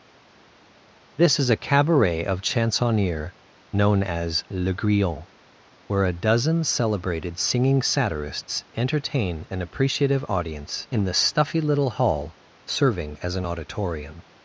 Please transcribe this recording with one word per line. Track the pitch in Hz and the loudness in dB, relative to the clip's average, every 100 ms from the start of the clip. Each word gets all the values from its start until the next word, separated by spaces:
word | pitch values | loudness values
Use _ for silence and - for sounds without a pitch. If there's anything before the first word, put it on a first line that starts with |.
| _ - _ - - - - - - - - - | _ -20 _ -20 -20 -20 -20 -20 -20 -20 -18 2
This | 170 - | 2 4
is | 127 | 2
a | 117 | 0
cabaret | - 143 147 160 95 82 | 2 2 4 4 4 2
of | - 92 | -2 -2
chansonniers | - 120 113 - 120 110 95 80 78 - - - - | -2 0 0 0 2 2 2 0 -6 -10 -20 -20 -2
known | 101 104 101 | 2 4 4
as | 98 85 85 82 - | 2 -2 -2 -4 -4
"Le | 92 92 | -2 -2
Grillon," | 92 104 104 95 76 - - - _ - _ - | 0 2 4 2 -2 -10 -20 -20 _ -20 _ -2
where | 98 | 2
a | 95 | 2
dozen | 87 107 117 135 165 | 2 2 2 2 0
celebrated | 156 - 113 101 90 82 87 82 | 0 0 0 0 -2 -4 -4 -4
singing | - 123 131 139 | -2 2 4 2
satirists | - - 117 76 73 - - - - | 2 0 0 -2 -6 -8 -8 -10 -8
entertain | - 123 151 - 139 95 80 - | -4 -2 -2 -2 -2 -2 -4 -6
an | 92 | -6
appreciative | 87 - 135 - 139 135 135 | -6 -2 -2 0 0 0 0
audience | 95 80 76 73 - - | -2 -2 -8 -10 -12 -4
in | 117 | -2
the | 95 | 0
stuffy | 85 - - 147 160 | 0 0 0 0 0
little | 151 143 135 | 0 0 0
hall | - 120 76 76 - - _ | 0 0 0 -4 -12 -20 _
serving | - - 139 92 76 76 | -10 2 2 2 -6 -4
as | 90 92 | -4 -2
an | |
auditorium. | 87 82 76 - 95 80 73 82 - - | -2 -4 -6 -4 -4 -4 -8 -14 -20 -20